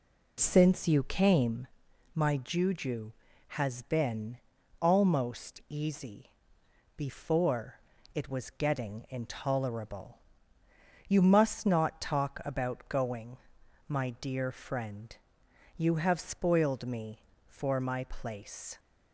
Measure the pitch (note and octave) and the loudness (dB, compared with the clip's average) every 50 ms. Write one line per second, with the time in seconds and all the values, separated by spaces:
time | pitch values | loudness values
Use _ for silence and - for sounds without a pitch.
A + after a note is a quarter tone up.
0 | _ _ _ _ _ _ _ - - - - F#3 F3+ F#3 F3+ - - F3 D#3 C#3+ | _ _ _ _ _ _ _ 0 0 6 8 8 8 8 6 2 2 2 2 2
1 | C3 - - - F#3+ G3+ F#3+ D3 B2 A#2 A2+ A#2 C3 - - _ _ _ _ _ | 2 0 0 2 4 4 6 4 4 2 -2 -4 -8 -12 -16 _ _ _ _ _
2 | _ _ _ D#3+ D3+ D3 D3 C#3 B2 - - F3 F3+ F#3+ F#3+ - - C3+ A#2+ A2+ | _ _ _ 0 0 2 0 0 -4 -4 -2 0 0 0 -2 -2 -4 -4 -4 -4
3 | A2 G#2+ - _ _ _ _ _ _ _ - - C#3+ C3+ A#2+ B2 B2+ _ D#3 D#3+ | -6 -10 -14 _ _ _ _ _ _ _ -4 -2 -2 -2 -2 -6 -4 _ 0 0
4 | D3+ B2 A2+ A2 G#2+ A2 B2 - _ _ _ _ _ _ - - E3 E3+ F#3 G3 | 0 0 -2 -4 -6 -8 -10 -14 _ _ _ _ _ _ -10 0 2 4 4 6
5 | G3+ F#3 E3 C#3 B2 B2 A#2 - - - _ - - _ D3 D3 D3+ D#3 D3 - | 4 4 4 2 0 -2 -6 -10 -12 -14 _ -16 -14 _ -6 -4 -4 -4 -4 -6
6 | - A#2 G#2 - - _ _ _ _ _ - _ _ _ _ _ _ _ _ - | -10 -12 -14 -16 -20 _ _ _ _ _ -20 _ _ _ _ _ _ _ _ -8
7 | D3 C3+ - - - - D#3+ E3 F3+ D#3+ B2+ A#2 A2 - - - _ _ _ _ | -8 -8 -8 -12 -2 0 2 4 4 2 2 0 -4 -10 -16 -20 _ _ _ _
8 | _ - - D3+ C#3 - C3+ C3 A2+ - _ _ D3 D3 D3+ B2+ A#2 G2+ G#2 A2+ | _ -8 -6 -6 -4 -4 -6 -6 -6 -8 _ _ 0 0 0 0 -4 -8 -8 -12
9 | - _ C3 B2 A#2 - - - - C#3 C3+ C3+ C3 B2+ A#2 A2+ G#2+ - G2+ F#2+ | -12 _ -8 -8 -8 -8 -10 -6 -2 0 0 0 0 -2 -4 -6 -8 -8 -10 -12
10 | F2 B2+ - _ _ _ _ _ _ _ _ _ _ _ _ _ - - - - | -12 -14 -20 _ _ _ _ _ _ _ _ _ _ _ _ _ -20 -20 -20 -20
11 | _ - G3 G3+ F3+ F#3 G3 G#3 A3 G#3+ - - - G#3 F3+ D#3+ D#3+ - - - | _ 2 4 6 8 8 8 8 6 4 0 -2 0 2 2 4 2 0 -2 -6
12 | - - D3+ C#3+ C#3 C#3 - - - D#3 B2+ C3+ B2+ B2 B2 - - - - C3+ | -6 -2 0 0 0 -2 -6 -8 -8 -6 -4 -4 -4 -4 -4 -8 -10 -4 -2 -2
13 | C3 B2 B2 A#2 A2 A#2+ B2 - _ - - - - - _ _ _ - D3+ C#3 | 0 -2 -4 -8 -10 -16 -18 -18 _ -20 -20 -20 -20 -20 _ _ _ -4 -4 -2
14 | C3 B2+ A#2+ - - C3+ C3 C3 C3 C3 - - - - C3+ B2+ A2+ G#2+ G2+ G2+ | -2 -4 -6 -6 -6 -4 -4 -2 -2 -4 -6 -8 -10 -6 -6 -6 -6 -6 -10 -12
15 | A2 A2+ - - _ _ _ _ _ _ _ _ - - _ - D#3+ E3 E3 D#3+ | -14 -16 -18 -20 _ _ _ _ _ _ _ _ -20 -20 _ -2 0 0 0 2
16 | D#3 F#3 F3+ E3 - - - _ - F3 F3 E3 D#3 C#3+ C3+ A#2+ - B2 B2 A2+ | 2 0 0 0 -2 -8 -6 _ 0 2 4 4 4 2 0 -4 -6 -6 -6 -6
17 | A2 A2 G#2+ _ _ _ _ _ _ _ - - - C3+ C3+ C3 C3 B2+ B2+ B2+ | -8 -10 -12 _ _ _ _ _ _ _ -12 -6 -4 -2 -2 0 -2 -2 -4 -4
18 | C3 - - - - A#2+ A2 G2+ G2 - - - - - - - _ _ _ _ | -6 -6 -8 -8 -6 -8 -8 -10 -12 -14 -14 -12 -12 -12 -12 -14 _ _ _ _
19 | _ _ | _ _